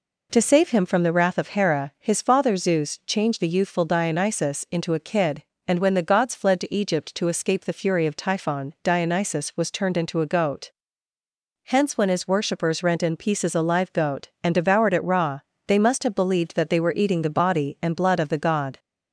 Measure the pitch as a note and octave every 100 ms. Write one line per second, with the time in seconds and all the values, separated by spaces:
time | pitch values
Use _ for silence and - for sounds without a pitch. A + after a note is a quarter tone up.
0 | _ _ _ A#3 - C#4+ F4 A3 F3+ F3+
1 | E3+ F3 F3 F3+ D3 G#3 F#3+ C#3+ C#3 _
2 | - G#3 - C4 C4+ F#3 - D#3+ D3 -
3 | - G#3+ A3 A3 E3+ F3+ G3 - E3+ E3+
4 | E3 E3 G3+ - C#3+ C#3+ - F3 E3+ D#3+
5 | - A3 E3+ C#3+ _ _ - F3 F#3+ F#3+
6 | E3 G3+ B3 - G3 F#3 - G3+ G3+ D#3
7 | - - E3+ E3+ - F#3+ - E3 F#3+ F#3
8 | D#3 D3 - G3 - C#3+ C#3 - - F3
9 | E3+ F3 G3+ - - - E3 - F#3+ F3
10 | E3 E3 D3+ F3 D#3 C3+ - _ _ _
11 | _ _ _ _ _ _ - C4 C#4+ -
12 | G3 F3+ - G3 - - D#3+ D#3+ F3 E3+
13 | E3+ D#3+ - G3+ E3+ E3+ E3 E3+ F#3 -
14 | D3+ C3+ - _ F3 F3+ F3 G3+ A3 F3
15 | F3 F#3 D#3 C#3 _ _ - G3+ A3 C4+
16 | B3 G3 F#3 F#3 E3+ - D#3+ E3+ E3+ D#3
17 | G3+ E3+ D#3 D3+ F3+ F3 C#3+ - E3+ E3
18 | F#3 F3+ D3+ D#3 E3 D#3 C3+ - _ _
19 | _